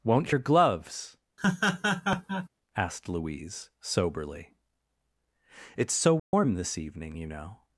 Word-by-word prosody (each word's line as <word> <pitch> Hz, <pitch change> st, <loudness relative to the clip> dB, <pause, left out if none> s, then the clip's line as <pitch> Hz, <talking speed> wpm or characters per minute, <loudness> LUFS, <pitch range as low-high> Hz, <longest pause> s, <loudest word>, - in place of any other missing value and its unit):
"Won't 130 Hz, +7 st, +3 dB
your 145 Hz, -, +4 dB
gloves?" 175 Hz, -, +2 dB, 1.6 s
asked -, -, -4 dB
Louise, 80 Hz, -4 st, -7 dB
soberly. 80 Hz, -4 st, -3 dB, 1.2 s
"It's -, -, 0 dB
so 165 Hz, -, +6 dB
warm 190 Hz, +6 st, +2 dB
this 90 Hz, -1 st, -3 dB
evening, 80 Hz, 0 st, -10 dB
you 80 Hz, -1 st, -9 dB
know." 80 Hz, +7 st, -13 dB
90 Hz, 100 wpm, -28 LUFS, -, 1.6 s, so